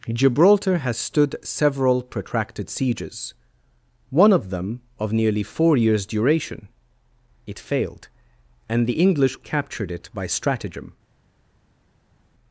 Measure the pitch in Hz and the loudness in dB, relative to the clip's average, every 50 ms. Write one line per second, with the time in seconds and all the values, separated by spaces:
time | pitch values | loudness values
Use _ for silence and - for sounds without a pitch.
0 | - 113 117 113 131 135 123 127 165 196 208 196 - 196 185 165 123 127 113 - | -6 -6 -2 2 2 2 4 6 6 6 6 4 2 -2 -2 0 -2 -4 -4 -4
1 | - - - 151 147 135 - - - - - - 151 147 135 139 131 127 127 127 | -6 -2 0 0 0 2 -2 -10 -10 -12 -4 0 0 0 0 2 2 2 2 2
2 | 123 _ - 110 95 - - 113 104 - - - 95 - - - 135 127 117 - | -2 _ -8 -8 -6 -4 -4 -4 -4 -4 -6 -10 -10 -8 -4 -2 -2 -2 -2 -4
3 | 90 - - - - - - _ _ _ _ _ _ _ _ _ _ _ _ _ | -6 -10 -10 -14 -14 -16 -16 _ _ _ _ _ _ _ _ _ _ _ _ _
4 | _ _ 131 147 196 214 202 160 104 92 92 87 90 98 120 127 _ _ _ - | _ _ 4 6 6 6 6 4 0 -2 -6 -4 -4 -4 -6 -8 _ _ _ -6
5 | 113 104 110 113 113 110 104 107 101 - - - 160 165 156 123 113 110 110 104 | -4 -2 0 2 2 2 0 0 -4 -6 -2 0 2 4 4 4 4 4 2 2
6 | 95 - 110 107 110 135 160 160 - - - - - - _ _ _ _ _ _ | -2 -4 -2 0 2 2 0 0 -2 -8 -12 -14 -14 -20 _ _ _ _ _ _
7 | _ _ _ _ _ _ _ _ _ - 101 - - - 143 135 107 85 - - | _ _ _ _ _ _ _ _ _ -14 -14 -14 -6 -4 -2 -2 -2 -4 -6 -16
8 | - - _ _ _ _ _ _ _ _ _ _ _ - 113 117 120 117 117 - | -20 -20 _ _ _ _ _ _ _ _ _ _ _ -4 0 0 0 0 2 2
9 | 180 196 180 143 135 131 - - _ - - 147 143 - - - 107 82 87 85 | 2 2 4 4 2 0 0 -6 _ -4 -4 -4 -4 -4 -8 -8 -6 -6 -6 -10
10 | - - - 104 95 90 - - - 143 131 120 - 95 - 80 - - - _ | -10 -10 -10 -8 -6 -6 -6 -2 -2 -2 -2 -2 -6 -10 -10 -12 -14 -14 -18 _
11 | _ _ _ _ _ _ _ _ _ _ _ _ _ _ _ _ _ _ _ _ | _ _ _ _ _ _ _ _ _ _ _ _ _ _ _ _ _ _ _ _
12 | _ _ _ _ _ _ _ _ _ _ | _ _ _ _ _ _ _ _ _ _